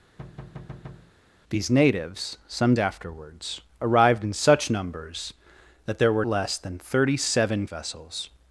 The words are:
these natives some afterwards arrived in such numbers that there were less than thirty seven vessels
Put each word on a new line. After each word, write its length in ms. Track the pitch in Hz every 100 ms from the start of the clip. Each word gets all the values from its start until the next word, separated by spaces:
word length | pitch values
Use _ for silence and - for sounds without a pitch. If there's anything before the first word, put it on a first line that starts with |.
| _ - - - - - - - - - - _ _ _ _
these 200 | 107 101
natives 680 | 127 147 98 80 98 - - _
some 260 | - 120 117
afterwards 840 | 98 - 87 78 76 80 - - _ _
arrived 420 | 120 117 117 113
in 80 | 107
such 380 | 98 - 147 -
numbers 640 | 107 92 82 80 82 - - _ - - _ -
that 120 | 110
there 160 | 117
were 120 | 107 110
less 300 | 101 95 -
than 220 | 95 90
thirty 380 | - 131 135 143
seven 500 | - 123 110 107
vessels 680 | 98 80 - 82 80 - - _ _